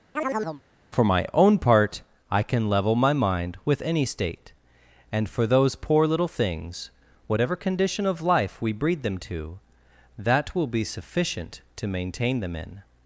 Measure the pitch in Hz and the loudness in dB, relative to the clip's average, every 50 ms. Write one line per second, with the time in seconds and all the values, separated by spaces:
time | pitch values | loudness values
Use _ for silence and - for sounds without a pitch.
0 | _ _ _ 294 311 269 254 220 - 339 302 277 _ _ _ _ _ _ - - | _ _ _ -4 -4 -2 -2 -2 -4 -6 -8 -12 _ _ _ _ _ _ 0 2
1 | 113 104 92 90 - - - 147 185 208 214 - - 123 117 107 104 104 - - | 4 4 4 2 0 0 4 6 6 6 6 4 6 6 6 6 6 2 -2 -12
2 | - _ _ _ _ _ 98 101 104 - - 120 110 104 104 101 95 107 113 120 | -16 _ _ _ _ _ 0 0 0 2 0 0 2 2 2 2 2 2 2 4
3 | 127 139 147 143 117 98 92 87 87 90 87 - _ 147 143 - - 160 165 160 | 2 2 2 2 0 0 0 -2 -4 -6 -8 -6 _ -2 -2 -2 -2 -2 0 0
4 | 135 - - - 101 85 - _ _ - - _ _ _ _ _ _ _ _ _ | 0 -2 -2 -4 -4 -4 -4 _ _ -20 -20 _ _ _ _ _ _ _ _ _
5 | _ _ - 110 110 101 - - 117 107 127 135 135 135 - - - - 156 156 | _ _ -2 -2 -2 -2 0 -2 2 4 4 4 4 2 0 -4 -2 2 2 4
6 | 156 156 156 160 175 165 - - 117 95 82 80 85 82 90 - - - _ _ | 4 2 0 -2 -2 -4 -2 -2 -2 -2 -2 -4 -8 -10 -12 -12 -14 -16 _ _
7 | _ _ _ _ _ - 110 107 120 135 180 - - 190 185 175 190 185 - - | _ _ _ _ _ -2 0 0 0 0 -2 -4 -2 -4 0 0 0 -2 0 -2
8 | 202 196 180 165 160 175 180 147 104 90 - - 117 113 107 104 139 165 180 156 | -2 -2 -2 -2 0 0 2 2 0 -2 -4 -4 -4 -4 -2 0 -2 -2 -2 -2
9 | 127 107 95 90 - - 92 80 78 80 87 95 _ _ _ _ _ _ _ _ | -2 -4 -4 -4 -6 -8 -8 -8 -8 -10 -12 -16 _ _ _ _ _ _ _ _
10 | _ _ _ - 98 113 123 143 143 - - 185 160 123 113 113 107 - - - | _ _ _ -4 0 2 2 2 0 -2 -4 -4 -4 -2 -2 -2 -2 -2 -6 -10
11 | - - - 175 175 - - - 82 - - - _ _ _ - - 101 95 92 | -12 -6 -4 -4 -2 -2 -4 -8 -10 -10 -14 -20 _ _ _ -8 -6 -4 -4 -4
12 | 90 92 - - 120 123 131 123 101 87 85 80 78 87 90 98 - _ _ _ | -4 -6 -4 -4 -2 -2 -2 -2 -4 -4 -6 -8 -8 -12 -14 -18 -20 _ _ _
13 | _ | _